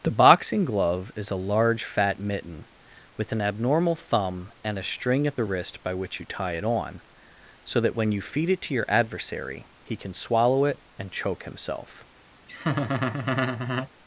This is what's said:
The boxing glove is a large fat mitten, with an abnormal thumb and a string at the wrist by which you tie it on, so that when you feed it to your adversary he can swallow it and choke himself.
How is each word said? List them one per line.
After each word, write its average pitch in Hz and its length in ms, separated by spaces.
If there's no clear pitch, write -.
The - 60
boxing 151 560
glove 95 500
is 104 140
a 101 60
large 110 480
fat 101 360
mitten, 90 460
with 110 140
an 113 80
abnormal 123 540
thumb 95 540
and 104 160
a 92 40
string 135 440
at 143 100
the 117 100
wrist 95 400
by 92 120
which 92 260
you 92 60
tie 92 260
it 85 140
on, 110 340
so - 160
that 110 160
when 110 160
you 101 80
feed 160 300
it 185 120
to - 120
your 113 160
adversary 90 800
he - 140
can - 160
swallow 123 540
it 143 140
and 98 140
choke - 320
himself. - 600